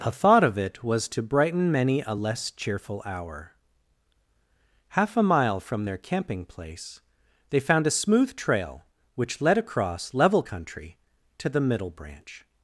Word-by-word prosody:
A - - -1
thought 220 +4 +7
of 105 - +2
it 95 +1 -5
was 115 -1 -1
to - - -4
brighten 160 +9 +1
many 130 0 +2
a 110 -6 -6
less 110 +4 -4
cheerful 100 -1 -7
hour. 85 -6 -10 1.4
Half 205 +4 0
a 225 - +5
mile 140 - +3
from 105 +3 -6
their 95 -2 -5
camping 115 - -5
place 85 -2 -14 0.5
they 140 - +2
found 155 +3 +3
a 150 - +2
smooth 235 +5 +3
trail - - -3 0.3
which - - -4
led - - +5
across 100 - -3
level 180 +7 +4
country 85 - -13 0.4
to - - -4
the 145 +1 0
Middle 115 -9 -1
Branch. 75 -2 -18
115 Hz, 155 wpm, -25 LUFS, 95-160 Hz, 1.4 s, thought